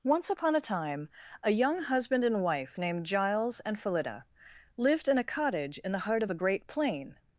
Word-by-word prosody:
Once 310 +9 +3
upon 330 -5 +2
a 310 - +4
time 155 - -3 0.4
a 210 - +4
young 260 - +3
husband 260 -4 +1
and 220 -5 +2
wife 150 -2 -2
named 175 -1 -2
Giles 205 +5 +1
and 215 -1 -4
Phyllida 180 -7 -3 0.5
lived 275 +3 +3
in 275 - +5
a 245 - 0
cottage 150 - -1
in 190 - -5
the 195 0 -2
heart 225 +1 +2
of 200 - -2
a 180 - -3
great 190 +3 0
plain. 275 - -3
215 Hz, 195 wpm, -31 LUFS, 180-270 Hz, 0.5 s, in